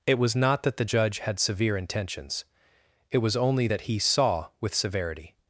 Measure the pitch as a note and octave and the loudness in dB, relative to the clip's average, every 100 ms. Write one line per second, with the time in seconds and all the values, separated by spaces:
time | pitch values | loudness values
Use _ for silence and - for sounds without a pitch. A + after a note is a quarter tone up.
0 | - B2+ B2 A#2+ C3 C#3 C#3+ - A2+ A#2 | 2 4 4 4 2 2 0 0 0 2
1 | A2 G#2 - F#2+ - G2 A2+ G2 F#2 A2 | 2 0 -6 -2 -4 0 0 0 -4 -6
2 | F#2+ - C#2 - - _ _ _ _ _ | -6 -10 -8 -10 -10 _ _ _ _ _
3 | _ C3 A2+ A2+ B2+ C3+ A#2 G#2 - G#2+ | _ 0 0 2 2 2 0 -2 -2 -2
4 | - - B2+ E2+ - _ G#2+ - G#2+ G2 | 0 2 2 2 -4 _ -4 -2 -2 -2
5 | E2+ D2+ D#2 _ | -4 -8 -14 _